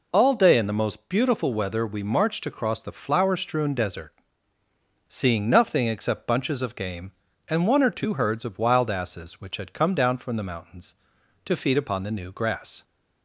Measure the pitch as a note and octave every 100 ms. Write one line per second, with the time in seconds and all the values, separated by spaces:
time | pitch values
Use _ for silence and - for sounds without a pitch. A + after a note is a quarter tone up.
0 | _ F#3 B3+ A#3 F#3 B2+ G#2 G#2 G#2+ -
1 | _ F#3+ B3+ A#3 D3 G#2+ G2 A2+ A2+ G#2
2 | G2+ B2+ G#3+ - C#3+ - A2 A2+ - -
3 | - D#3 F#3+ F#3 - D#3 D3 B2+ G#2 -
4 | D#2+ _ _ _ _ _ _ _ _ _
5 | _ - C3 A2+ G#2 F#3 A3+ C#3 A#2 A2
6 | - A2 - B2 - C3+ B2 - F#2 F2
7 | F#2+ _ _ _ - E3 F3+ C#4+ C4+ -
8 | G#3+ C#3+ A2 A2 A#2+ F#2 A2+ B2+ A2+ F#2+
9 | F2 F2 E2 - G2 - F#2 - E3 F3
10 | B2+ B2+ - A2+ G2 E2+ - F#2 - _
11 | _ _ _ _ - F3 D3+ C3+ C#3 F#2+
12 | G2 G#2+ F2+ - A2 F#2+ - - _ _
13 | _ _